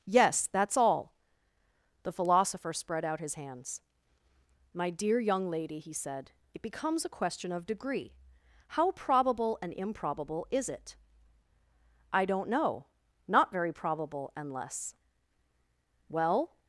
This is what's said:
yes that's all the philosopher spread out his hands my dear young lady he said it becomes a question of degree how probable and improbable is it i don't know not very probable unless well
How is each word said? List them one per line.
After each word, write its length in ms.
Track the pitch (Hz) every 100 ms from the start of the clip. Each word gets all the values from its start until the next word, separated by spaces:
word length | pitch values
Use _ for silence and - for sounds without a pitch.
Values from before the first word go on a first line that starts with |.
yes 420 | - 233 208 - -
that's 300 | 190 202 269
all 380 | 226 156 - _ _ _ _ _ _ _ _ _
the 80 | -
philosopher 640 | - 175 180 196 185 165
spread 320 | 151 - 160
out 140 | 160 156
his 160 | 156
hands 460 | 156 139 123 123 - _ _ _ _ _ _ _ _ _
my 160 | 175 175
dear 300 | 170 208 233
young 300 | 214 190 185
lady 300 | 165 160 156
he 160 | 160
said 380 | 156 147 135 139 _ _
it 80 | -
becomes 420 | 226 - 311 320
a 60 | 349
question 420 | - 180 - 180
of 140 | 175 170
degree 500 | 208 262 247 117 - - _ _ _ _
how 220 | - 349
probable 680 | - - 262 262 240 226 220
and 120 | 175
improbable 720 | 151 196 214 156 147 147 156 -
is 180 | 262 240
it 260 | 139 - - _ _ _ _ _ _ _ _ _ _ _
i 140 | 190 190
don't 240 | 190 190
know 380 | 254 285 110 - _ _ _ -
not 240 | 220 311
very 200 | 185 170
probable 600 | 160 170 156 151 147 139 -
unless 600 | 147 131 127 - - - _ _ _ _ _ _ _ _ _ _ _
well 480 | 160 160 208 330 _